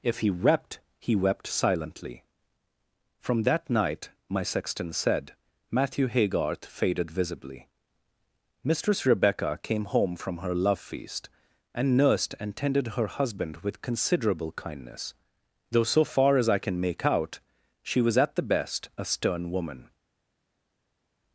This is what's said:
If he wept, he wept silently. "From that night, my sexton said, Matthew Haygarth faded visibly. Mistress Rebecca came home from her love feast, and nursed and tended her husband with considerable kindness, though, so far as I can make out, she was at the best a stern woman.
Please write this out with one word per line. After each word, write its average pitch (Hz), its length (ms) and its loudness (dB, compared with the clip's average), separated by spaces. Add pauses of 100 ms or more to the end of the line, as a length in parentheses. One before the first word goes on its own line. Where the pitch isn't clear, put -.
If 120 160 -2
he 107 100 2
wept, 101 500 0 (180)
he - 180 0
wept 95 320 2
silently. 80 760 -2 (960)
"From 117 240 0
that 135 260 0
night, 98 400 0 (200)
my 95 140 -2
sexton 90 500 -6
said, 80 400 -2 (360)
Matthew 131 380 0
Haygarth 92 580 0
faded 87 460 -2
visibly. 78 580 -6 (960)
Mistress 165 420 0
Rebecca 98 580 2
came 107 220 -2
home 98 300 0
from 87 220 -6
her 90 180 -2
love 95 240 2
feast, - 500 -12 (440)
and 127 240 2
nursed 127 420 2
and 104 160 -6
tended 135 400 -2
her 113 120 0
husband 95 500 -4
with 98 240 -6
considerable 110 720 0
kindness, 67 600 -10 (580)
though, 117 140 4
so 156 180 4
far 139 340 4
as 117 120 2
I 101 100 4
can 90 220 -2
make 90 240 -2
out, 95 340 0 (420)
she - 200 0
was 117 160 4
at 135 180 2
the 165 80 2
best 92 540 -2
a 98 80 -6
stern 87 460 -2
woman. 78 400 -6 (1400)